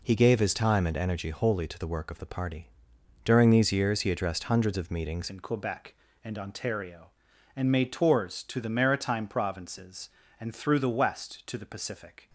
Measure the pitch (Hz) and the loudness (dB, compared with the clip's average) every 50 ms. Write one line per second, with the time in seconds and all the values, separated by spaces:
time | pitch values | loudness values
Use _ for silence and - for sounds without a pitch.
0 | - - 117 107 120 123 127 107 107 95 - - 110 110 107 101 90 82 78 73 | 0 0 4 6 6 6 6 6 4 0 2 0 2 2 4 4 2 0 0 -2
1 | 90 92 87 82 - 82 78 - 110 113 107 90 82 78 - - - 80 82 80 | -2 -2 -2 -2 -4 -8 -4 0 0 0 0 0 -4 -6 -8 -8 -6 -6 -4 -6
2 | 76 - 85 - - - - - 90 85 80 78 82 - - - - _ - _ | -6 -8 -12 -12 -12 -10 -8 -6 -6 -6 -8 -10 -14 -16 -20 -20 -20 _ -20 _
3 | _ _ - - - - 117 117 120 117 113 113 107 - 98 98 98 101 104 - | _ _ -20 -6 2 6 6 8 8 8 8 8 6 4 2 2 2 2 0 0
4 | - 101 87 - 95 85 82 - - - 117 117 110 107 90 95 87 - 87 82 | 0 -2 0 0 -2 -2 -2 -4 -2 0 0 2 2 0 -2 -4 -4 -4 -4 -4
5 | 80 78 80 87 87 - 98 92 - - 117 101 98 104 92 - _ - _ _ | -4 -4 -6 -6 -8 -8 -12 -14 -8 -8 -6 -6 -6 -8 -8 -10 _ -20 _ _
6 | _ _ _ _ _ 113 107 107 98 101 98 - - 123 110 104 95 87 85 82 | _ _ _ _ _ -10 -8 -8 -8 -10 -10 -6 -4 -4 -4 -4 -6 -10 -14 -18
7 | 82 - _ _ _ _ _ _ _ _ _ 135 131 131 131 131 127 127 - - | -20 -20 _ _ _ _ _ _ _ _ _ -2 0 2 4 2 2 0 0 2
8 | 170 165 147 117 98 90 - - - - - 127 110 110 113 123 131 135 139 135 | 4 4 4 4 2 -4 -10 -14 -14 -8 -8 -6 -6 -4 0 2 2 2 2 0
9 | - - 120 113 110 101 - 123 104 98 92 95 90 85 - - 92 90 92 - | -2 -4 -4 -4 -4 -4 -4 -2 -2 -2 -4 -8 -12 -14 -14 -16 -16 -18 -16 -18
10 | - - _ _ _ _ _ _ 113 113 110 - - 147 147 143 131 127 113 120 | -18 -18 _ _ _ _ _ _ -10 -10 -10 -4 0 2 2 2 2 0 0 0
11 | 135 104 - - - - - - _ - - 98 101 - - 104 - - 101 - | 0 0 -2 -6 -14 -16 -16 -18 _ -12 -10 -10 -10 -12 -12 -10 -10 -10 -10 -12
12 | - 85 _ - - _ | -14 -20 _ -20 -20 _